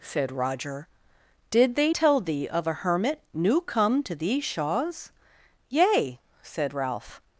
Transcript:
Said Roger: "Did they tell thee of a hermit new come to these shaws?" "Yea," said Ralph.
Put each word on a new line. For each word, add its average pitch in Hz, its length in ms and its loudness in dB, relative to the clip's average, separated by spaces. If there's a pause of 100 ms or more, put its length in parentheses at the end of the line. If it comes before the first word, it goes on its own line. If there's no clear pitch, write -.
Said 135 300 -4
Roger: 135 560 -6 (600)
"Did 240 260 4
they 302 180 2
tell 294 260 4
thee 151 280 -4
of 165 200 -2
a 160 60 -2
hermit 185 480 0 (120)
new 202 280 2
come 240 420 0
to 175 120 -6
these 208 280 -2
shaws?" 190 680 -4 (580)
"Yea," 277 500 2 (220)
said 143 320 -4
Ralph. 131 480 -4 (180)